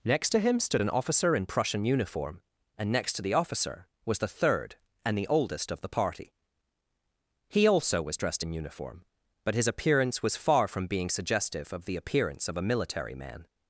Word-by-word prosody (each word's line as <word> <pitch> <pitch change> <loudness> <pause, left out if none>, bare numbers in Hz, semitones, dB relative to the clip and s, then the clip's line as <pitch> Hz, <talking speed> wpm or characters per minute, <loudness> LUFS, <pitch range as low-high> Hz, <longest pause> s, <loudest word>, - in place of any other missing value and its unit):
Next - - +2
to 225 - +5
him 240 +3 +3
stood 235 - +2
an 105 - +1
officer 160 +7 +3
in 95 - -1
Prussian 105 +1 -1
uniform, 125 -5 -1 0.4
and 105 +1 -2
next 125 -3 +1
to 105 - -4
the 95 - -1
officer 165 +1 -1 0.2
was - - -1
the - - -3
third - - +1 0.3
and 110 -3 0
the 100 - -3
oldest 150 -6 0
of - - -8
the - - -8
party. - - -3 1.2
He 210 +1 +5
also 170 - +4
was 75 -1 -3
dressed - - -2
in 80 0 -5
uniform, 80 -3 -10 0.4
but 110 - 0
his 120 0 +2
appearance 130 0 +2
was - - +1
far - - +4
from 95 - -5
being 90 -1 -2
suggestive 90 -5 -1
of 90 -1 -9
the 95 - -4
appearance 85 - -1
of 90 - -6
a 95 +3 -2
military 120 - -2
man. 70 +6 -13
105 Hz, 195 wpm, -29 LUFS, 90-140 Hz, 1.2 s, to